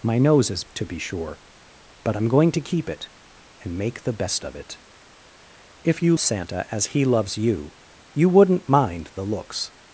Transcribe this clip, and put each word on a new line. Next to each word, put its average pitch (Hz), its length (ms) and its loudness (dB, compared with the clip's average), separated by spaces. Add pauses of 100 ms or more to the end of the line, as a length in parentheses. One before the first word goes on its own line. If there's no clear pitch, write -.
My 117 160 0
nose 139 320 6
is 95 140 -6 (100)
to - 120 -6
be 85 120 -10
sure, 80 420 -8 (640)
but 104 120 -2
I'm 110 120 -2
going 151 240 4
to 156 100 -4
keep 160 280 -4
it - 200 -12 (540)
and 90 140 -6
make 110 260 -6
the 123 100 -2
best 101 300 -6
of 71 120 -12
it! - 240 -16 (1040)
If 165 180 0
you 170 160 4
Santa 92 540 -4
as 107 160 -4
he 143 160 0
loves 113 340 0
you, 98 360 -2 (380)
you 160 160 2
wouldn't 185 400 4
mind 117 460 0
the 98 100 -8
looks. - 480 -8 (220)